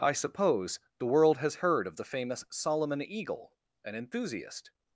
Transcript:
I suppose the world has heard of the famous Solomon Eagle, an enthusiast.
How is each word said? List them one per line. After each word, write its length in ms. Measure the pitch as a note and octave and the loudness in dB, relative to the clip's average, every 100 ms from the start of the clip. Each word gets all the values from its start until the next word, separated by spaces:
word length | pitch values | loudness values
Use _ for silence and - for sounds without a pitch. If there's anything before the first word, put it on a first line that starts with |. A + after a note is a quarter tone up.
I 100 | C#3+ | 2
suppose 640 | C#3+ - - G3 A2+ F2+ - _ _ | 0 -4 2 2 2 0 -8 _ _
the 80 | |
world 320 | B2 D3 D#3 C#3 | 2 6 6 6
has 180 | D3 | 0
heard 300 | - F3+ D3 | 0 2 2
of 100 | F#2 | 0
the 80 | E2 | -6
famous 400 | G#2 C3+ B2 B2 - | -6 -4 -4 -6 -8
Solomon 540 | - D#3+ D#3 D3+ C#3+ | -4 0 0 0 -2
Eagle, 500 | - G#3+ C#3 A#2 - _ _ _ | -4 -6 -6 -6 -10 _ _ _
an 80 | - | -10
enthusiast. 760 | G#2+ B2 A#3+ A3 G#2+ - - - _ _ | -10 -6 -6 -4 -6 -8 -14 -16 _ _